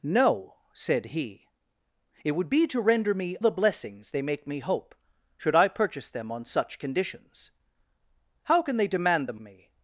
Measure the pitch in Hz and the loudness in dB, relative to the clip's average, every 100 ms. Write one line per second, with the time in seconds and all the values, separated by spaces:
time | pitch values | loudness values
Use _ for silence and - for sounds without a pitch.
0 | 143 208 262 80 - _ _ - - 135 | 0 2 2 0 -6 _ _ -6 0 0
1 | 107 156 120 95 _ _ _ _ _ _ | 0 -6 -8 -12 _ _ _ _ _ _
2 | _ _ 156 151 160 294 - 254 208 233 | _ _ -4 -2 0 2 2 2 4 4
3 | 208 190 180 180 220 185 208 - 107 101 | 2 -2 -4 0 0 4 2 2 -4 -10
4 | 104 143 143 147 - 143 131 156 _ - | -6 -4 -4 -6 -6 -6 -2 -4 _ -20
5 | _ _ _ _ 160 156 196 - 208 139 | _ _ _ _ 2 4 4 2 -2 -2
6 | - 123 110 117 117 151 123 - 139 135 | -8 -8 -8 -8 -2 -2 -2 -6 -4 -2
7 | 185 - _ - - _ _ _ _ _ | -4 -8 _ -12 -12 _ _ _ _ _
8 | _ _ _ _ - 202 - 233 202 185 | _ _ _ _ 2 2 2 0 0 2
9 | 175 165 127 110 107 92 _ _ | 2 2 0 -8 -16 -20 _ _